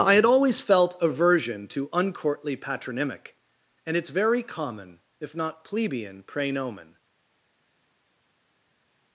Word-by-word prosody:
I 200 +1 +7
had 210 +2 +8
always 260 +1 +6
felt 180 -2 +4
aversion 160 -11 +2
to 140 +1 -5
uncourtly 155 -6 -1
patronymic, 130 0 -6 0.5
and 160 0 -3
its 170 0 -1
very 220 +6 +2
common, 110 - -9 0.2
if 150 0 -11
not 160 -1 -5
plebeian 120 - -5
praenomen. 130 - -5
155 Hz, 105 wpm, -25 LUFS, 130-180 Hz, 0.5 s, had